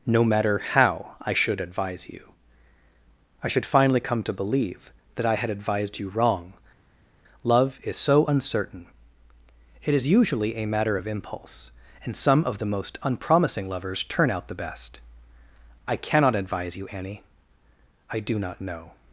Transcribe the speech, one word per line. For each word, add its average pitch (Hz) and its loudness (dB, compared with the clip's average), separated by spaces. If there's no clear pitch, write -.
"No 113 4
matter 107 4
how 104 2
I 104 -4
should 98 -2
advise 92 -6
you, - -16
I 139 -2
should 127 0
finally 135 4
come 117 -2
to 104 -4
believe 101 -4
that 117 -2
I 110 2
had 113 -4
advised 101 -4
you 98 -6
wrong, 95 0
love 123 4
is 101 -4
so 147 4
uncertain. 107 -2
It 147 0
is 131 0
usually 117 2
a 110 -4
matter 107 0
of 95 -4
impulse, - -8
and 117 -6
some 143 4
of 110 -4
the 107 -6
most 101 -4
unpromising 135 0
lovers 95 -6
turn 143 2
out 92 -4
the 92 -8
best. - -10
I 123 0
cannot 143 2
advise 92 -4
you, 95 -10
Annie; 95 -10
I 113 -4
do 107 -2
not 92 -6
know." 85 -10